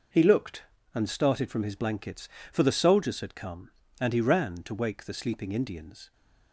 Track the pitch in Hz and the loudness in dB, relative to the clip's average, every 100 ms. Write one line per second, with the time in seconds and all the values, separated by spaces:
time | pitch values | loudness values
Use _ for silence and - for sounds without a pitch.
0 | _ 165 170 208 - - - _ _ 127 | _ 4 6 4 2 -18 -20 _ _ -4
1 | 104 - 143 123 127 117 104 101 110 104 | -4 2 2 2 -2 -2 -4 -4 -4 -4
2 | - 87 - - - - 135 - 170 202 | -8 -14 -18 -20 -6 2 2 4 4 4
3 | 143 - 95 - 101 87 107 _ _ _ | 2 -6 -10 -10 -12 -12 -16 _ _ _
4 | 123 117 113 180 120 87 - 104 117 104 | 0 2 2 2 0 -8 -10 -4 -4 -6
5 | - - 120 107 95 107 127 85 80 - | -12 -8 -6 -6 -4 -4 -4 -8 -14 -20
6 | - _ _ _ _ | -20 _ _ _ _